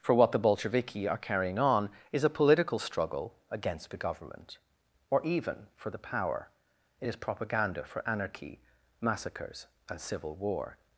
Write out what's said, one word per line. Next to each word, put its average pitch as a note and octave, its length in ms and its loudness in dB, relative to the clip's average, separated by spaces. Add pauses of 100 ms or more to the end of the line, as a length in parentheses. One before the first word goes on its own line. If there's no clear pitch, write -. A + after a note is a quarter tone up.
For B2+ 140 4
what A#2 160 8
the A#2 80 2
Bolsheviki G#2+ 680 2
are G2 100 -2
carrying F#2+ 420 0
on A2+ 300 4 (220)
is C#3 120 0
a D3+ 60 4
political D3+ 500 6
struggle - 560 -4 (160)
against F#2+ 400 -6
the F#2+ 60 -8
Government, - 600 -8 (540)
or C3+ 120 4
even D#3+ 520 -4
for - 160 -8
the - 80 -10
power; E2+ 500 -4 (500)
it B2 80 -4
is A2+ 100 -4
propaganda G#2 680 -2
for - 240 -8
anarchy, G2 520 -6 (400)
massacres, - 680 -6 (200)
and E2+ 120 -8
civil D#2+ 340 -6
war. F#2 440 -4 (200)